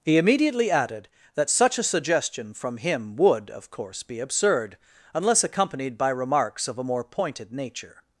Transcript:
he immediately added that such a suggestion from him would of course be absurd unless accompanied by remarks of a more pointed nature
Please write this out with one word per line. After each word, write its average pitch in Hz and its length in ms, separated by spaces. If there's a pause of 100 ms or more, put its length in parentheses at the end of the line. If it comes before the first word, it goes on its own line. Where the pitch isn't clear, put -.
he 160 140
immediately 240 540
added 117 360 (280)
that 147 140
such - 280
a 226 60
suggestion 139 680
from 120 240
him 110 400
would 123 320
of - 200
course 95 340
be 117 160
absurd 131 580 (360)
unless 214 300
accompanied 135 540
by 135 120
remarks 127 580
of 117 120
a 131 40
more 123 200
pointed 123 480
nature 123 500 (180)